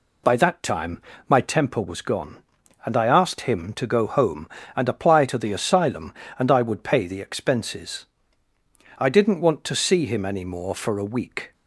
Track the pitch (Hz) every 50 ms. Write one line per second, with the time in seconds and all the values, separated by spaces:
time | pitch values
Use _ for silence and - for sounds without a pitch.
0 | _ _ _ _ _ 127 123 120 175 175 - _ - - 104 82 80 85 85 -
1 | _ - - - _ _ 143 131 120 - - 160 147 127 - 120 98 87 - -
2 | - - 113 92 76 71 71 - _ _ _ _ _ _ _ _ - 117 117 123
3 | 113 117 139 175 185 - - - - - 117 87 82 98 110 - 131 107 120 117
4 | 110 - - 147 127 95 76 78 78 - - - - - - 131 131 123 120 _
5 | - 170 160 156 143 123 - 123 123 107 101 90 - - - 185 175 139 90 80
6 | 80 - - - - - - - 131 127 139 123 120 113 107 101 _ - - 131
7 | 95 87 95 95 98 _ - - _ 151 135 117 98 - - - 85 - - -
8 | - _ _ _ _ _ _ _ _ _ _ _ _ _ _ _ _ - - -
9 | 131 135 127 208 208 220 196 160 151 165 151 - _ - 139 - - - 196 180
10 | 147 117 120 104 95 98 101 95 90 92 90 87 87 95 92 - - 120 104 101
11 | 101 104 117 123 90 - _ - - - _ _ _